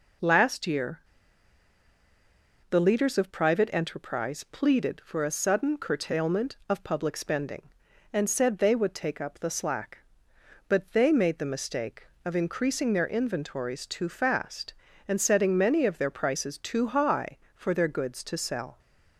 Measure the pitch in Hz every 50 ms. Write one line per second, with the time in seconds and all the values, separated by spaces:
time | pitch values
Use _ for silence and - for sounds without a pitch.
0 | _ _ _ _ 185 165 165 175 226 262 - - - 180 151 139 127 127 165 -
1 | _ _ _ _ _ _ _ _ _ _ _ _ _ _ _ _ _ _ _ _
2 | _ _ _ _ _ _ _ _ _ _ _ _ _ _ - 175 175 190 226 233
3 | 277 269 - 196 190 - - - 165 156 165 185 214 - - 165 165 - - 170
4 | - - 143 123 113 123 147 - - _ - - - 294 277 240 156 135 - -
5 | _ - - 165 147 151 - - - 196 190 208 - 285 302 285 - - 156 -
6 | - - 160 160 160 165 175 196 240 269 - _ - - 202 - _ - 165 147
7 | 160 151 - - - - 156 143 147 135 110 - _ - _ _ _ _ _ _
8 | _ _ - 208 208 196 - - 254 254 214 175 202 202 240 233 214 185 _ -
9 | - 156 147 - 151 143 _ - - 165 - - - 156 135 110 110 _ - -
10 | _ _ _ _ _ _ _ _ _ - - - _ _ 196 190 185 _ - 226
11 | 240 302 320 254 190 170 160 - 156 139 131 131 - - - 131 113 110 _ -
12 | - - _ _ _ 180 170 175 170 170 - - 247 269 262 - 294 240 214 180
13 | 165 - - 226 254 233 190 156 147 - - 139 123 123 127 - - _ - -
14 | 180 170 - - 262 262 226 120 - - - - - - - _ _ _ - -
15 | _ - 196 202 - - 208 196 202 190 190 185 185 220 294 330 285 208 170 -
16 | 147 139 - - - 139 135 - - 143 143 - - - - 226 247 220 240 285
17 | 294 285 180 131 - - - _ _ _ _ _ - 190 175 180 170 156 139 160
18 | 135 127 123 - - - - 165 - - 143 120 120 127 127 _ _ _ _ _
19 | _ _ _